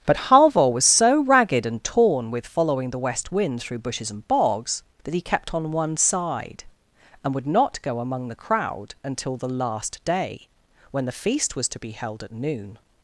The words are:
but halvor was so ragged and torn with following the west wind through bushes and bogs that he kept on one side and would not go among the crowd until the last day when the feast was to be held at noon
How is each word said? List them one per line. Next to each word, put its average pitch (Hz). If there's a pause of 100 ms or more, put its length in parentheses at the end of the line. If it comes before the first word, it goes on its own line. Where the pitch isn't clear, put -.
but 196
halvor 262
was 120
so 262
ragged 240
and 113
torn 139
with 120
following 139
the 131
west 123
wind 160
through 120
bushes 113
and 104
bogs 127 (220)
that 156
he 175
kept -
on 160
one 156
side 165 (600)
and 139
would 131
not 202
go 120
among 127
the 117
crowd 143
until 131
the 127
last 123
day 170 (440)
when 135
the 127
feast -
was 127
to -
be 110
held 110
at -
noon 117 (260)